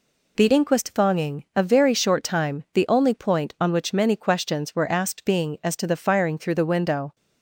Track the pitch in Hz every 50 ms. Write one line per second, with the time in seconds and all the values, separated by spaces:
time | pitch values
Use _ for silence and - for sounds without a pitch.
0 | _ _ _ _ _ _ _ - 214 220 262 294 294 - 269 240 - - _ -
1 | 202 196 190 175 156 147 143 147 - _ _ 196 190 180 226 269 285 277 233 -
2 | - 208 180 165 - - 185 170 156 147 143 147 - _ _ 190 180 - 233 254
3 | 277 262 220 _ - 208 180 160 147 - - _ 175 175 170 170 165 - - 190
4 | 214 226 214 - - - 180 175 - - 165 147 147 - _ 165 156 - 165 180
5 | 190 - - - _ - 190 180 160 151 151 - - 175 165 - - 170 170 -
6 | - 196 196 196 180 160 156 156 - 175 170 170 165 160 175 175 175 170 151 143
7 | 139 147 _ _ _ _ _ _